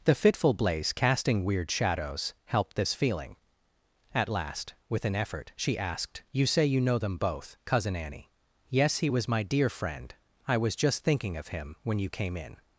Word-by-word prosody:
The 160 -2 +7
fitful 160 - +5
blaze 80 -4 +1
casting 125 -5 +3
weird 95 -4 -1
shadows - - 0
helped - - 0
this - - +1
feeling. - - -1 0.8
At - - +2
last, - - -4 0.2
with 115 +1 -2
an 100 -3 0
effort, 105 +1 -4
she - - -1
asked: - - -4
"You 135 0 +2
say 160 +2 +5
you 135 -2 +3
know 125 -1 +3
them 105 -5 -3
both, - - -3
Cousin 110 -7 +1
Annie?" 75 -4 -9 0.4
"Yes 140 +3 +4
he 155 -4 +1
was 125 -4 +1
my 115 -2 +1
dear 140 +5 +2
friend. 75 - -7 0.3
I 120 - +4
was 115 -3 +1
just 145 +3 +1
thinking 120 - +1
of 75 - -9
him 75 -2 -8
when 110 -2 -1
you 100 -1 -2
came 90 -3 -4
in." 75 -6 -11
110 Hz, 190 wpm, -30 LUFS, 90-130 Hz, 0.8 s, The